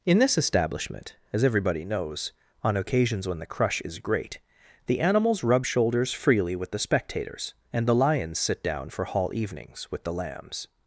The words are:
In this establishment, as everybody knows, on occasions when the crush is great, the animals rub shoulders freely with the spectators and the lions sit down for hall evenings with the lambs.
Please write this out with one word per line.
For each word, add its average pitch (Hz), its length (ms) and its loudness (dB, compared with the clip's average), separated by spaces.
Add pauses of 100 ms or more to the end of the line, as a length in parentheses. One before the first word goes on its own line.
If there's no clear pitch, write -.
In 180 140 6
this 254 180 4
establishment, - 800 -2 (160)
as 110 120 2
everybody 95 420 2
knows, 90 480 -4 (300)
on 107 120 2
occasions 107 520 0
when 87 100 -2
the 80 80 -8
crush - 380 -2
is 85 160 -8
great, - 400 -4 (480)
the 123 140 0
animals 208 420 2
rub 127 240 4
shoulders 120 480 2
freely 95 420 2
with 90 140 -6
the 104 80 -6
spectators - 760 -4 (180)
and 117 140 0
the 120 80 6
lions 123 420 2
sit - 240 -2
down 76 280 -4
for - 160 -4
hall 95 280 0
evenings 95 560 -6
with - 140 -6
the 85 100 -4
lambs. - 540 -8 (180)